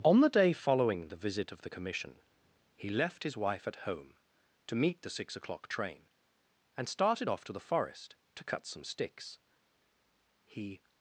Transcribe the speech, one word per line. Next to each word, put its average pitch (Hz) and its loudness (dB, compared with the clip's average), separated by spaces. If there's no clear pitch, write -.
On 190 10
the 302 8
day 190 6
following 117 2
the 82 -12
visit 101 -2
of 87 -16
the - -10
commission 90 -6
he 101 -8
left 131 -2
his 143 -4
wife 101 -2
at - -8
home 73 -6
to 113 -4
meet 170 0
the - -10
six - -10
o'clock - -10
train, 92 -6
and 127 -4
started 220 0
off 98 -2
to 107 -10
the - -10
forest 127 -4
to - -16
cut - -6
some - -12
sticks. - -10
He 101 -10